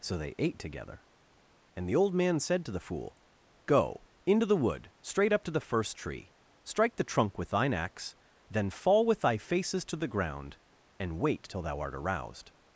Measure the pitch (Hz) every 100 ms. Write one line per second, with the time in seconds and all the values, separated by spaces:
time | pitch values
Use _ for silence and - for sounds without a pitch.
0 | - 87 73 - 165 - 82 69 - -
1 | _ _ _ _ _ _ _ - 90 143
2 | 202 180 180 165 - 180 160 90 - 82
3 | 52 - _ _ _ _ - 139 69 -
4 | - _ - 214 208 196 110 67 - _
5 | - - 208 208 - 151 - 113 107 -
6 | 85 65 - _ _ _ - - 233 -
7 | - - 107 - 87 101 139 92 90 -
8 | - - _ _ _ 110 98 - 185 214
9 | 233 214 135 110 - 175 180 185 - 160
10 | 156 104 85 71 69 - _ _ _ _
11 | 92 82 147 117 - 98 80 73 69 67
12 | 82 87 57 - - _ _